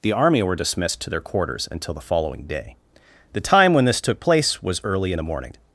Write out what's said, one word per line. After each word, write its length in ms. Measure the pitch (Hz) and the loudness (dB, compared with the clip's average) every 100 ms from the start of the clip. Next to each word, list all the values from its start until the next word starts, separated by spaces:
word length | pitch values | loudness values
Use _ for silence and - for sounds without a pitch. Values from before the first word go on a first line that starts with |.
The 120 | 107 | 0
army 280 | 107 160 143 | 2 4 4
were 140 | 92 | 2
dismissed 480 | 90 - - 87 - | -2 -4 -2 -4 -4
to 80 | - | -6
their 100 | 82 | -8
quarters 480 | - 101 80 62 - | -4 -4 -4 -6 -8
until 240 | 82 - | -10 -10
the 60 | 76 | -10
following 440 | - 85 78 67 | -4 -2 -2 -8
day. 320 | 73 76 57 - _ _ _ _ _ | -8 -10 -10 -20 _ _ _ _ _
The 80 | 104 | -8
time 320 | - 196 185 | 4 6 8
when 100 | 156 | 6
this 160 | 127 117 | 4 2
took 200 | - 110 | -2 -2
place 420 | - 160 143 - | 2 2 2 -4
was 180 | 95 90 | -4 -4
early 280 | 104 98 92 | -2 -2 0
in 80 | 85 | -2
the 60 | |
morning. 340 | 80 76 65 - _ | -4 -6 -8 -16 _